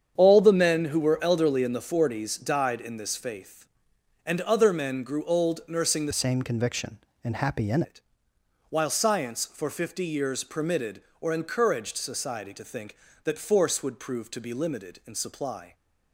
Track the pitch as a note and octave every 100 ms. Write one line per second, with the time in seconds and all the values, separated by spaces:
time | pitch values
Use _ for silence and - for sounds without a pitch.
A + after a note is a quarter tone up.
0 | _ - F#3 G#3 G#3 F#3 F3 E3 D#3+ D#3+
1 | D3+ D#3 E3+ F3 D#3+ C3 B2+ A#2+ - E3+
2 | D3+ A2 G#2+ - A#2+ C#3+ C3 A#2+ A#2 A2+
3 | G#2 - B2+ G#2 F#2 - - _ _ _
4 | _ _ - F3 F#3+ A3 A3 E3 C#3 C3
5 | B2 D3 D#3+ E3+ E3+ D#3+ - E3 D#3 D#3+
6 | D3 - C3 B2+ B2 A#2 B2 - - G#2+
7 | _ _ A#2+ G#2+ - - G#2 C3+ - -
8 | _ _ _ _ _ _ _ D#3 D3+ -
9 | A3 G3+ B2 A#2 - - D3 - E3+ -
10 | F3 D3+ C#3 C3 - D#3+ D#3+ E3+ A2+ G2
11 | _ _ E3 E3 D#3+ - A#3 C3+ G#2 -
12 | - A2+ C#3 A#2 G2 G2 A2 B2 G#2+ -
13 | - _ - D3+ - G#3 D#3 - C#3 A#2
14 | - B2 A2 B2+ A#2 A#2+ E3+ B2 F#2+ -
15 | - A2 - - C#3 G2+ F2 _ _ _
16 | _